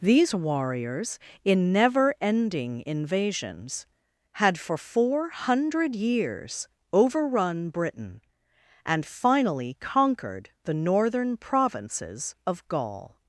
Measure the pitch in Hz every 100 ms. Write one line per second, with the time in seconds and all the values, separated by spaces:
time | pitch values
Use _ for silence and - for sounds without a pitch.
0 | 185 262 339 196 156 143 131 127 120 131
1 | 233 - - - 196 190 180 196 247 262
2 | 269 - 202 226 226 170 120 120 139 151
3 | 151 190 208 190 107 82 117 - - _
4 | _ _ _ - 202 170 - 220 - 240
5 | 240 285 330 - - 254 302 320 320 220
6 | 226 240 151 95 - - - _ _ 185
7 | 254 311 302 247 180 170 170 165 170 -
8 | 104 101 _ _ _ _ _ _ - 160
9 | 151 - 247 277 240 139 123 131 - 269
10 | 277 254 113 95 - _ - 156 165 196
11 | 226 247 247 240 - 269 262 107 104 -
12 | 82 107 - - - 175 _ 156 113 98
13 | 95 _